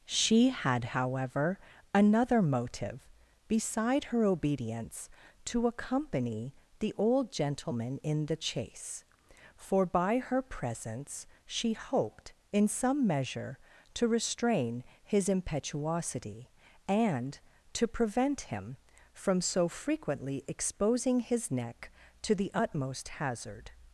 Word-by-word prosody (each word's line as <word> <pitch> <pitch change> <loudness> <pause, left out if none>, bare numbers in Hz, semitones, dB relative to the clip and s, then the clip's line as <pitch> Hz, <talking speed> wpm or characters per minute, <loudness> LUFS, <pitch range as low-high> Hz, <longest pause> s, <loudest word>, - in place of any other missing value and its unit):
She 230 +3 +6
had 125 - 0
however 130 - -1 0.3
another 220 +4 +7
motive, 125 -8 -1 0.5
beside 225 +5 +1
her 235 -1 +2
obedience, 145 - -1 0.4
to 240 0 +2
accompany 140 - -3 0.3
the 215 -3 -2
old 235 +3 +3
gentleman 135 -4 -3
in 155 -1 -1
the 160 - 0
chase; 160 - -5 0.5
for 195 -1 +2
by 180 +6 +2
her 255 0 0
presence 125 - -8 0.2
she 230 -1 0
hoped 220 - -3 0.2
in 205 +1 +5
some 255 +4 +2
measure 130 - -2 0.3
to 235 - +2
restrain 220 - +1 0.2
his 205 -2 +2
impetuosity, 150 - -3 0.4
and 195 - +1 0.3
to 235 - +3
prevent 240 +5 +1
him 105 +7 -9 0.3
from 190 -2 +1
so 175 -1 +3
frequently 145 - -4
exposing 240 +9 +2
his 235 0 -1
neck 120 -3 -5 0.3
to 215 - +3
the 200 -3 -2
utmost 140 - -2
hazard. 120 - -7
180 Hz, 110 wpm, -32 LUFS, -, 0.5 s, another